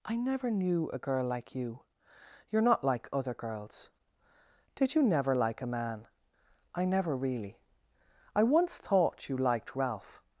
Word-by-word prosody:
'I 225 - -2
never 255 +1 -1
knew 180 -6 +1
a - - -4
girl 130 -2 -1
like 125 -1 -5
you; 125 -2 -6 0.7
you're 220 +1 +3
not 235 - +5
like 130 -4 0
other 130 -3 -1
girls. 110 -3 -7 0.8
Did 270 +2 +2
you 310 - +6
never 140 - +3
like 115 -1 0
a 125 - -4
man? 115 -2 -4 0.7
I 180 - 0
never 185 -5 +1
really. 125 -6 -4 0.8
I 210 - +6
once 330 +9 +4
thought 190 -7 +2
you 135 - -1
liked 125 -3 0
Ralph.' 130 -6 -4
135 Hz, 155 wpm, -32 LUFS, 120-205 Hz, 0.8 s, you